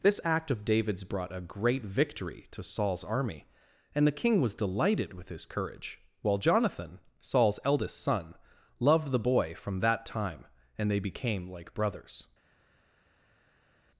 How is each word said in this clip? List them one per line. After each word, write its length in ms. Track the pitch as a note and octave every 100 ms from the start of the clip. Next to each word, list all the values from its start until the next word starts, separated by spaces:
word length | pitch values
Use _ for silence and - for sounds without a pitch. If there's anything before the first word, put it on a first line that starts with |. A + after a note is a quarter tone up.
This 200 | G3 G3+
act 260 | E3+ D#3+ -
of 160 | A2+
David's 380 | G#2+ A2 G#2+ G2
brought 320 | F#2+ G2 F2+
a 60 | F#2
great 420 | F2 G2+ A#2 C3
victory 640 | A2 G2+ D3+ - F2 - -
to 120 | -
Saul's 400 | F2+ - G#2 F2+
army, 420 | E2 A#2 B2 D#2 - _ _ _ _
and 140 | D3 D3
the 100 | C#3+
king 240 | A#3 G#3+
was 140 | A#2+
delighted 580 | - G2 F#2+ E3+ G3 F#2
with 160 | F2+ -
his 160 | E2
courage; 560 | - - F2+ - - - _ _
while 160 | G#2+ G2+
Jonathan, 600 | D3+ G#3 A#3 - E2+ F#2 - _
Saul's 400 | - C3 A2 -
eldest 380 | C#3 C#3+ F#2 -
son, 320 | - G#2+ E2 - - - _ _
loved 320 | B2+ D#3+ D3
the 80 | B2+
boy 340 | A#2 B2+ E2
from 260 | E2 - F#2+
that 280 | A2+ A2+ -
time, 400 | A2+ G2+ D#2+ - _ _
and 140 | - G#2
they 80 | G#2
became 540 | F#2+ - B2 G2+ F2+
like 240 | F2+ E2+
brothers. 540 | - G#2+ F2 - - - _ _ _ _ _ _ _ _ _ _ _ _ _ _ _ _